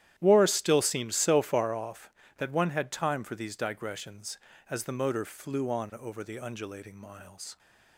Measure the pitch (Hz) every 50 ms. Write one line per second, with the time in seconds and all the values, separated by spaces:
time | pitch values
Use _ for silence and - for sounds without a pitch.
0 | _ _ _ _ 170 185 208 208 196 - - - - - 156 147 131 - - 135
1 | 120 113 104 - - - 156 147 131 - - 123 113 113 113 113 110 113 117 -
2 | - - _ _ - - _ - 139 135 139 165 175 170 143 151 135 127 - -
3 | 165 151 147 131 113 - 117 107 117 104 104 - 120 107 107 - 117 107 101 -
4 | - - 101 104 107 - - - - - - - _ - 139 117 - - 131 123
5 | 131 135 120 113 107 - - - - 143 135 139 131 123 120 117 110 104 107 117
6 | 131 120 104 110 107 107 110 123 123 120 120 107 107 98 101 98 101 104 98 98
7 | 101 101 101 98 95 95 98 95 - - - _ _ _ _ _ _ _ _